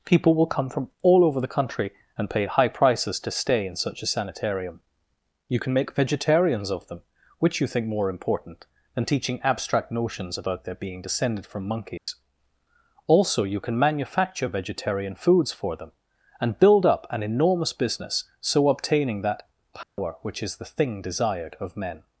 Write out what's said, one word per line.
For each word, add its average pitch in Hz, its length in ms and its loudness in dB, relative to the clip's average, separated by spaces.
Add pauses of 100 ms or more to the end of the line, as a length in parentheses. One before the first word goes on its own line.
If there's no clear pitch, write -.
People 165 280 6
will 160 140 4
come 135 220 -2
from 135 200 -6 (120)
all 180 220 8
over 143 160 4
the 127 80 -2
country, 120 440 -2 (260)
and 101 120 -4
pay 104 160 0
high 120 220 4
prices 113 520 2
to - 120 -6
stay 113 340 0
in 90 100 -8
such - 280 -6
a 107 40 -4
sanitarium; 95 720 -4 (680)
you 123 120 0
can 131 140 -2
make 131 220 0
vegetarians 139 760 2
of 92 160 -6
them, 87 140 -12 (360)
which - 240 0
you 135 60 2
think 117 180 -2
more 104 240 0
important - 560 -6 (300)
than 123 100 -2
teaching 131 360 -2
abstract - 500 -2
notions 113 480 -6
about 92 260 -4
their 92 100 -8
being 92 280 -10
descended 104 420 -4
from 95 220 -8
monkeys. 104 480 -8 (920)
Also 165 380 4
you 101 160 -2
can 117 180 -4
manufacture 147 720 0
vegetarian 98 680 -4
foods 170 380 4
for 85 240 -6
them, 80 160 -16 (500)
and 117 180 -2
build 202 240 8
up 127 280 2
an 113 100 -4
enormous 147 520 0
business - 500 -4 (160)
so 143 300 2
obtaining 135 520 0
that 104 220 -2 (300)
Power - 480 -8
which - 220 -8
is 101 140 -8
the - 80 -12
thing 117 360 -2
desired 90 600 -4
of 95 160 -8
men. 87 260 -8 (160)